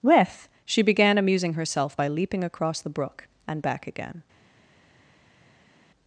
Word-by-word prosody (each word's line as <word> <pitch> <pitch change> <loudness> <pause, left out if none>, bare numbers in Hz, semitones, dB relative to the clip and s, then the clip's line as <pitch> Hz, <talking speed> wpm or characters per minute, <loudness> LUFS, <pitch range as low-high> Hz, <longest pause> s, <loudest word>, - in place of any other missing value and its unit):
With 330 +7 +5 0.2
she 225 - +3
began 210 -1 +6
amusing 190 -3 +2
herself 150 -3 -3
by 145 - 0
leaping 180 +6 -3
across 160 -2 -4
the - - -9
brook 145 -2 -7 0.2
and 155 -1 -6
back - - -4
again. 170 -2 -11
170 Hz, 130 wpm, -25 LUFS, 155-200 Hz, 0.2 s, began